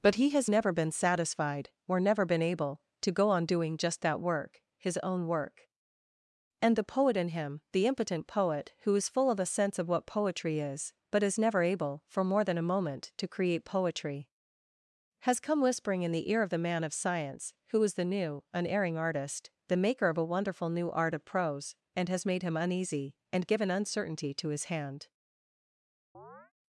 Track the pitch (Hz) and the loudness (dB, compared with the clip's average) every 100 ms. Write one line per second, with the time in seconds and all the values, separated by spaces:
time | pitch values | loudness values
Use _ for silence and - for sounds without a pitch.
0 | 202 202 277 285 240 208 214 175 160 - | 4 4 2 2 4 2 2 0 0 0
1 | 180 175 165 - 147 143 135 _ - 185 | 0 2 -2 -2 -2 -4 -8 _ -2 2
2 | 190 214 175 170 165 175 147 143 _ _ | 2 2 2 2 0 0 -4 -4 _ _
3 | - 175 208 185 165 175 160 160 170 - | -2 2 2 2 2 0 0 -2 -2 0
4 | 165 - 175 160 - _ _ _ 185 175 | -2 0 -2 -2 -4 _ _ _ -4 -2
5 | 185 185 165 165 - _ _ _ _ _ | -2 -2 0 -2 -2 _ _ _ _ _
6 | _ _ _ _ _ _ 226 220 202 262 | _ _ _ _ _ _ 4 4 2 2
7 | 277 202 175 165 147 147 _ 190 214 269 | 2 2 -2 -4 -6 -8 _ 2 2 0
8 | 214 170 - 214 185 147 - _ 208 202 | -2 -2 -2 0 2 0 -6 _ 0 2
9 | - 262 269 202 180 - 202 190 170 170 | 2 2 2 2 0 0 0 0 0 -2
10 | - 208 208 170 165 151 143 139 - _ | 0 -2 0 -2 -2 -2 -4 -6 -10 _
11 | _ 208 202 196 220 202 170 190 147 143 | _ 2 2 2 2 4 2 0 -2 -4
12 | _ - 185 202 190 170 170 190 170 131 | _ -2 2 2 2 0 0 0 -2 -6
13 | - - 180 - 180 170 - 190 180 - | -10 -8 -8 -2 0 0 -2 -2 0 -2
14 | 151 139 147 _ _ _ _ _ _ _ | -6 -8 -12 _ _ _ _ _ _ _
15 | _ _ - 247 - 302 254 247 - 185 | _ _ 0 0 2 4 4 2 0 0
16 | 175 165 - 220 196 170 170 170 160 - | 2 0 0 0 0 0 0 0 -2 -2
17 | 190 175 143 127 - _ _ 220 208 - | -2 -2 -4 -8 -14 _ _ 2 2 2
18 | 175 196 165 143 _ 180 175 202 180 160 | -2 0 -2 -6 _ -4 -2 0 0 0
19 | 165 147 143 - - _ - 180 196 262 | -2 -2 -6 -10 -14 _ -2 2 2 2
20 | 185 165 165 180 202 175 170 170 175 - | 0 2 0 0 -2 -4 -2 -2 -2 0
21 | 165 156 - 190 170 143 - - _ - | 0 -2 -2 -2 0 -4 -10 -16 _ -4
22 | 175 180 196 180 180 160 175 180 185 147 | -2 0 0 0 0 0 0 0 -2 -4
23 | 139 - _ 185 175 214 196 185 208 214 | -6 -12 _ -2 2 2 2 0 -2 -4
24 | 196 156 143 - 156 147 - 165 143 143 | -4 -4 -6 -4 -4 -4 -4 -6 -6 -10
25 | - _ _ _ _ _ _ _ _ _ | -16 _ _ _ _ _ _ _ _ _
26 | _ - 240 302 320 _ _ | _ -20 -18 -18 -20 _ _